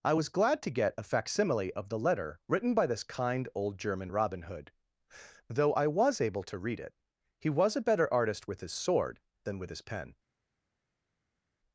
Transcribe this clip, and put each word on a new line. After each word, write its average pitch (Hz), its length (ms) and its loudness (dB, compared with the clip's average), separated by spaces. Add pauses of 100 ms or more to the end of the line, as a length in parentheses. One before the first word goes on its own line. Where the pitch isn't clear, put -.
I 151 120 4
was 160 160 2
glad 247 320 2
to 196 80 -4
get 113 260 2
a 113 60 -8
facsimile 120 720 0
of 98 140 -6
the 113 100 -2
letter 104 480 -2
written 214 260 2
by 208 140 4
this 120 160 -2
kind 127 540 -2
old 101 220 -2
German 95 340 -4
Robin 95 320 -2
Hood, 80 280 -12 (800)
though 147 240 2
I 147 140 2
was 214 340 2
able 101 220 0
to 95 160 -8
read 101 220 -4
it. - 140 -12 (460)
He 156 80 -2
was 180 280 2
a 269 40 0
better 202 320 2
artist 113 340 0
with 98 140 -6
his 87 120 -10
sword 90 480 0 (240)
than 98 140 -6
with 90 120 -8
his 80 100 -10
pen. 87 340 -10 (1600)